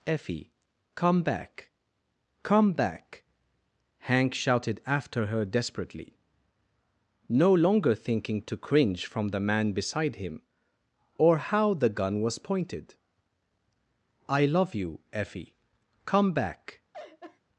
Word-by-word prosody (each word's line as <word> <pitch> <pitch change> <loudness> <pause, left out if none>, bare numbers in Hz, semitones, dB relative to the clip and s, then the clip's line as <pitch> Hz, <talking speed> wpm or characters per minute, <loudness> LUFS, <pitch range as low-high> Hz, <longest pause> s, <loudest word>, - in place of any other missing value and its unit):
"Effie, 120 - -5 0.4
come 175 0 +3
back! 170 - -6 0.7
Come 210 -1 +4
back!" - - -4 0.8
Hank 130 +1 +2
shouted 120 -4 0
after 130 -5 -2
her 110 0 -2
desperately, 120 +5 -5 1.1
no 165 +12 +5
longer 185 - +4
thinking 110 -1 -3
to - - -7
cringe 110 -12 +2
from 110 -2 -4
the 100 0 -3
man 105 +1 +1
beside 145 +10 -2
him, 90 -6 -10 0.8
or 165 +1 +6
how 210 +6 +1
the 140 -10 +2
gun 105 0 -2
was 115 +1 -2
pointed. 190 -4 -6 1.3
"I 140 +1 +3
love 180 +5 +1
you, 85 -6 -6
Effie. - - -8 0.5
Come 195 0 +3
back!" - - -5
125 Hz, 110 wpm, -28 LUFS, 105-170 Hz, 1.3 s, or